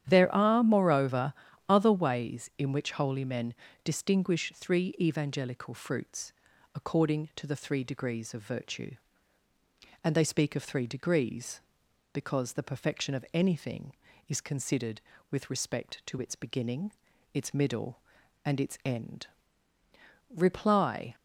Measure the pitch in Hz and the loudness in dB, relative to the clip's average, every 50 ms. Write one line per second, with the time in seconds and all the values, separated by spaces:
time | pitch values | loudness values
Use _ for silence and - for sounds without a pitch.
0 | _ - 185 185 185 - - 196 208 214 226 233 240 220 214 196 190 175 147 139 | _ 8 8 8 8 8 4 4 4 6 6 6 6 6 6 6 6 6 6 4
1 | 135 131 127 127 131 139 - - - - - _ _ - 196 202 196 226 208 180 | 4 2 2 0 0 -2 -4 -10 -20 -20 -20 _ _ 6 6 8 8 6 4 6
2 | 175 139 123 120 120 - - 120 - - _ - 147 139 135 147 - - - - | 2 0 0 0 -2 -6 -8 -10 -12 -14 _ -2 -2 0 0 -2 -2 -4 -2 -2
3 | 147 135 135 135 135 131 127 120 117 120 120 _ - - - _ _ - 151 - | -2 0 0 -2 -4 -4 -4 -4 -4 -4 -8 _ -20 -20 -20 _ _ -4 -4 -2
4 | - - 196 190 180 - 175 160 - - - - - - 185 175 180 190 - - | 0 2 2 2 4 2 0 0 -2 -6 -10 -12 -2 0 0 0 0 -2 -2 0
5 | 185 160 143 156 147 143 131 143 131 123 123 _ - - 120 - - - 135 117 | 0 0 0 0 -4 -4 -4 -4 -6 -6 -8 _ -10 -12 -12 -12 -6 -4 -4 -4
6 | - _ - - - - _ _ _ _ _ _ _ _ _ - _ - - 165 | -4 _ -12 -12 -12 -12 _ _ _ _ _ _ _ _ _ -10 _ 0 2 2
7 | 160 151 151 151 151 156 _ - - 143 147 - - - 147 135 127 - 139 - | 4 4 2 -2 -4 -8 _ -12 -6 -6 -6 -6 -4 -4 -2 -2 -2 -4 -6 -4
8 | 135 127 117 113 113 - - 117 101 - 123 113 - - - - 123 - - - | -4 -4 -4 -4 -6 -8 -10 -12 -8 -6 -8 -8 -6 -8 -10 -10 -10 -12 -12 -16
9 | _ _ _ _ _ _ _ _ _ _ _ _ _ _ _ _ - - - _ | _ _ _ _ _ _ _ _ _ _ _ _ _ _ _ _ -20 -20 -20 _
10 | - 165 151 165 156 - - - 151 147 - 143 - - - 139 123 117 - 131 | -2 2 4 4 2 2 4 2 2 2 0 -6 -6 -4 -4 -4 -4 -4 -6 -6
11 | - 175 175 156 127 110 - 120 123 - - - _ _ _ _ _ _ _ _ | 0 2 2 2 2 0 -4 -8 -10 -12 -14 -16 _ _ _ _ _ _ _ _
12 | _ _ _ 143 - - 151 135 123 117 - - 123 - 139 - - 156 147 - | _ _ _ -8 -4 -2 -2 -2 -2 -2 -4 -6 -6 -6 -8 -2 -2 -2 -2 -2
13 | - - 139 127 117 - - 165 180 190 170 143 - - - - - 139 - _ | -4 -4 -4 -6 -6 -2 0 2 2 2 2 0 -4 -8 -8 -8 -12 -14 -18 _
14 | _ - - - _ - 143 - _ - 147 135 - - 147 127 120 113 110 - | _ -20 -20 -20 _ -8 -8 -8 _ -6 -6 -6 -2 -2 -2 0 0 -4 -8 -10
15 | _ _ - - _ _ - 135 - - 131 - - - - 120 - _ - - | _ _ -20 -20 _ _ -6 -6 -4 -4 -6 -6 -4 -4 -4 -6 -6 _ -16 -16
16 | _ - - 127 123 _ - _ - 113 - 135 117 117 123 139 190 214 _ _ | _ -10 -8 -8 -8 _ -8 _ -12 -6 -4 -4 -2 -2 -4 -4 -6 -8 _ _
17 | _ _ _ _ _ _ _ 143 - - - 143 143 131 120 107 104 123 123 _ | _ _ _ _ _ _ _ -6 -6 -2 0 0 0 2 0 -4 -4 -8 -10 _
18 | _ _ _ _ _ _ _ _ _ 147 143 135 139 - - - _ 139 123 117 | _ _ _ _ _ _ _ _ _ -2 0 0 -2 -4 -4 -6 _ -4 -4 -4
19 | - - - - - - _ _ _ _ _ _ _ _ _ _ _ _ _ _ | -6 -10 -12 -14 -16 -18 _ _ _ _ _ _ _ _ _ _ _ _ _ _
20 | - - _ _ _ _ 254 165 175 185 - - - 214 208 202 170 127 104 90 | -20 -20 _ _ _ _ -2 2 2 2 2 2 4 4 6 6 4 2 -2 -6
21 | 85 120 - _ | -8 -10 -12 _